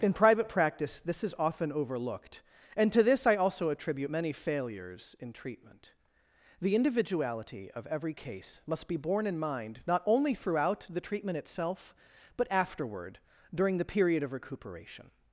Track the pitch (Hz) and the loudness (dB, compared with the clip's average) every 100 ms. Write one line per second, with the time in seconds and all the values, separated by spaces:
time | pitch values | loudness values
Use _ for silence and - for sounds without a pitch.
0 | 202 - 220 220 220 190 156 - 147 - | 2 6 6 6 2 2 2 0 -6 -4
1 | 165 170 202 165 160 - 156 147 127 127 | -6 -4 -4 0 -2 0 -4 -2 -2 -4
2 | 123 101 - - _ - - - 214 233 | -4 -6 -12 -20 _ -20 -8 2 4 6
3 | 220 262 240 208 190 - 165 147 - 135 | 6 6 4 4 2 2 -2 0 -4 -4
4 | 139 160 165 135 - 147 123 101 90 92 | -2 -2 -2 -4 -2 -2 -4 -6 -10 -12
5 | - - 120 113 135 120 107 101 - _ | -16 -14 -14 -10 -10 -12 -16 -20 -20 _
6 | _ _ _ _ _ _ 190 214 262 240 | _ _ _ _ _ _ 0 2 4 2
7 | 196 175 131 113 110 107 95 117 - 156 | 0 0 0 -4 -8 -12 -10 -10 -4 -4
8 | 160 151 139 95 - - - 160 - 170 | -4 -6 -10 -10 -12 -14 -6 -6 -4 -4
9 | 156 196 214 165 156 131 110 113 - 175 | 0 0 0 -2 -2 -4 -6 -8 -2 0
10 | - 247 294 208 196 160 160 208 - 175 | 4 4 4 0 0 2 2 0 -4 -8
11 | - 208 196 160 - - 165 190 - _ | -4 -4 -2 -4 -6 -4 -4 -4 -12 _
12 | - - - - 247 190 170 - 127 101 | -20 -20 -16 -4 0 2 0 -2 -6 -6
13 | 87 - _ _ _ 160 190 180 170 208 | -10 -14 _ _ _ 0 2 2 0 4
14 | 175 165 139 127 - 135 104 87 87 - | 4 4 0 -6 -10 -12 -10 -12 -14 -18
15 | - _ _ | -20 _ _